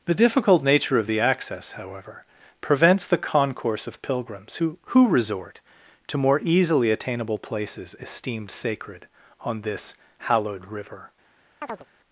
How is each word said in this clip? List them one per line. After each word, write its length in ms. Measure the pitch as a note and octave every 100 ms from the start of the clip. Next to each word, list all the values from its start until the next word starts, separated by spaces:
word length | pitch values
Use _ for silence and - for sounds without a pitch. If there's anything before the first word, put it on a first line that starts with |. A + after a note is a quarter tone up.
The 100 | -
difficult 480 | E3 A#3 C#4 G#3+ F3
nature 340 | C#3 C#3+ - B2
of 120 | G#2
the 120 | G#2+
access, 540 | A#2+ - - F2+ -
however, 500 | - F#2+ G2 G2+ - _ _ - _
prevents 440 | - C#3 E3 F#3+
the 120 | - -
concourse 680 | - D3 C#3 C3 A#2 G#2+
of 160 | - -
pilgrims 560 | - B2+ A#2 G2+ G2
who 220 | - E3 D#3 -
who 220 | B3+ B3
resort 520 | C#3+ G#2+ G2 F2 - _ _ _ _ -
to 100 | C#3+
more 200 | C3+ C#3+
easily 480 | E3+ F3 E3 D#3 A#2
attainable 480 | A2 - A#2+ A2+ G#2+
places 560 | - A2 G#2 - F2+ -
esteemed 500 | - - - A2+ G#2
sacred 560 | - A#2+ G#2+ - F2+ - _ _ _
on 200 | C3 A2
this 340 | G#2+ G2 - - _ _
hallowed 460 | - A2+ G#2 G2 F#2+
river. 440 | G#2 G2+ G2 F2+ _ _ _ _ _ C#4+ G#3+ - _ _